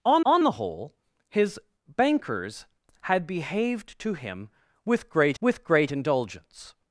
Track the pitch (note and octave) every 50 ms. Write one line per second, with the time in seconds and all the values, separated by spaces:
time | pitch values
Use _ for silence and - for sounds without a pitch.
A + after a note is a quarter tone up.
0 | _ A#3 C#4+ E4 E4 C4 D#4+ F4 D#4+ C4+ A2+ G#2+ G#2+ F2+ D#2 E2 A2 D3+ _ _
1 | _ _ _ _ _ _ - G#3 G#3 G3+ - - _ _ _ _ _ - - -
2 | B3 D4 D4+ C#4+ - - A2+ F#2+ F2 G2+ A2 - - _ _ _ _ _ _ _
3 | - - F#3 F#3+ F3 D3+ F#3+ F3 D3 C3+ F#3 G#3 A#3 A#3+ B3 G#3+ - - - _
4 | - A3 G3 C#3+ B2+ G#2 F#2 F#2 G#2 - _ _ _ _ _ _ _ G#3+ A#3+ A3+
5 | - _ - D#3+ D3 D3 C3+ - G#3+ B3 A#3+ - _ - E3+ D3+ D3+ C#3 C#3+ C#3
6 | B2+ D#3 C#3 C3 A#2+ G2 - - _ _ _ - - - _ _ _ _